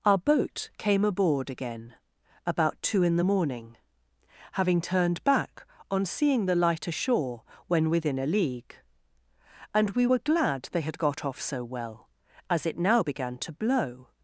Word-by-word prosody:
Our 205 -2 +6
boat 295 +12 0
came 205 -1 +3
aboard 170 -10 +1
again 120 -2 -8 0.5
about - - 0
two 195 -4 +2
in 170 -1 +3
the 175 - +2
morning, 140 -12 -1 0.8
having 180 -2 +2
turned 175 0 0
back 280 - +1 0.2
on 195 0 +1
seeing 260 - +1
the 180 -1 +2
light 170 -1 +1
ashore 155 - -1 0.2
when 160 -2 +2
within 160 -4 +1
a 135 - -2
league, 145 - -1 1.0
and 215 -1 +3
we 245 +3 +2
were 255 +1 +4
glad 245 - 0
they 170 - 0
had 155 +1 -6
got 145 -3 -1
off 140 -1 -4
so 130 -4 -4
well, 115 -2 -9 0.4
as 170 -1 +1
it 165 - -3
now 215 +7 +4
began 130 -6 -4
to 160 - -6
blow. 150 - -2
170 Hz, 160 wpm, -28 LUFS, 135-200 Hz, 1.0 s, Our